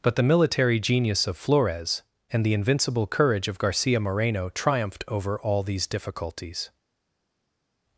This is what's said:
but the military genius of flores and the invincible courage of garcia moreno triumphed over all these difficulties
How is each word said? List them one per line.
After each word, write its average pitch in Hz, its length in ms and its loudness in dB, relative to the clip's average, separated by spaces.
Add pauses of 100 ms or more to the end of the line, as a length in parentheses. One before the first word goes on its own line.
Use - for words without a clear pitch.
but 123 120 2
the 131 80 4
military 131 560 4
genius 120 480 0
of 92 100 -6
flores 95 640 0 (300)
and 113 140 0
the 107 100 2
invincible 117 500 0
courage 117 420 2
of 101 120 -8
garcia 113 400 0
moreno 101 500 -2
triumphed 117 580 -2
over 101 320 -4
all 101 240 0
these 98 220 -2
difficulties - 880 -8 (1300)